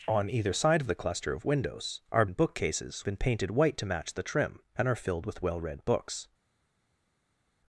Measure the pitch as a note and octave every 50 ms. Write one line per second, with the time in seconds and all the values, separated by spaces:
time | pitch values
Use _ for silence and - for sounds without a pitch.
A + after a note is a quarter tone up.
0 | - - A2 G#2 G2+ G2 B2 A#2 G#2 G2+ F2+ - - D#3 D#3+ E3+ C#3 A2 F2 -
1 | - F2 F2 - - - C2+ - - C3+ D3 C#3+ G#2 D2 - - - - - -
2 | _ _ - A#2 A2 F#2 F2+ - D#3+ - - - - D#2 D#2 - - C2 - -
3 | - G#2 G2+ - - B2+ A#2 - G2+ E2+ G#2 B2+ D#3+ D3+ - - - F#2+ F2+ D#2+
4 | D2+ - - F#2 F2+ - - - F2+ - - - _ _ _ - A#2+ B2+ A#2+ -
5 | - F#2+ F2+ E2+ F2 G#2+ - - F2+ F2 E2+ F2 E2 D#2+ C#2+ C#2 _ - A#2+ -
6 | - - - - - _ _ _ _ _ _ _ _ _ _ _ _ _ _ _
7 | _ _ _ _ _ _ _ _ _ _ _ _ _ _ _